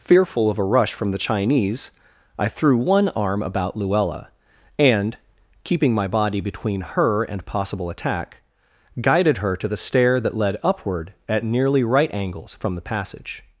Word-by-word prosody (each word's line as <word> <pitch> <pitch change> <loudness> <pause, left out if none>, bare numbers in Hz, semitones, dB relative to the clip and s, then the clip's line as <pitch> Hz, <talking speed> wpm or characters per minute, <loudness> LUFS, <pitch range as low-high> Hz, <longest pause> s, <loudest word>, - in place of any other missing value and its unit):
Fearful 175 -12 +4
of 105 - -3
a 100 - 0
rush 115 +3 +2
from 105 -3 -2
the 95 - -4
Chinese, 110 +3 0 0.5
I - - +1
threw 145 -4 +3
one 195 +11 +3
arm 105 - -2
about 95 +1 -3
Luella, 100 0 -1 0.5
and, 115 -6 +4 0.5
keeping 150 -8 +2
my 100 -3 0
body 105 0 0
between 100 -1 -4
her 105 +3 +1
and 100 -5 -8
possible 100 -3 -4
attack, - - -5 0.6
guided 160 +5 +4
her 95 -3 -1
to 100 - -4
the 105 0 -4
stair 125 +2 +3
that 115 - -2
led 105 -2 0
upward 95 - -2 0.2
at 110 0 0
nearly 130 +4 +2
right 135 +6 +3
angles 95 -3 -7
from - - -4
the 85 - -7
passage. - - -7
105 Hz, 165 wpm, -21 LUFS, 100-130 Hz, 0.6 s, Fearful